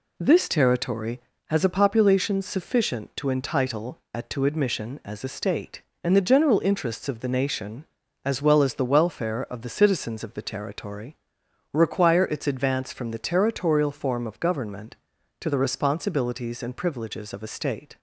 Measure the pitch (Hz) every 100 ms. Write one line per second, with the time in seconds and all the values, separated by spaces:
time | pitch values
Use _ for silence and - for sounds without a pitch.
0 | _ _ 170 349 - 160 127 123 - 113
1 | 110 123 _ _ _ 156 180 190 202 220
2 | 202 190 - 196 190 190 - 247 - 117
3 | 104 - 139 131 - 160 131 110 113 165
4 | _ 117 - 143 135 151 127 - 110 135
5 | - 104 131 - 196 139 - - _ _
6 | 170 190 180 269 311 208 202 202 120 113
7 | - 113 123 127 139 - 101 117 - _
8 | _ _ 139 135 147 151 135 - 123 143
9 | 170 - 113 110 - 120 117 - 208 190
10 | - 110 107 - - 101 104 - 104 101
11 | 120 - _ _ _ _ _ 147 160 -
12 | 170 170 190 147 - 131 135 131 131 -
13 | 117 113 - 175 214 226 175 151 147 -
14 | 139 120 117 - 165 165 110 101 110 -
15 | _ _ _ _ - 135 131 - 143 156
16 | - 147 123 120 120 117 117 - 180 127
17 | 113 107 107 104 107 - 147 110 151 -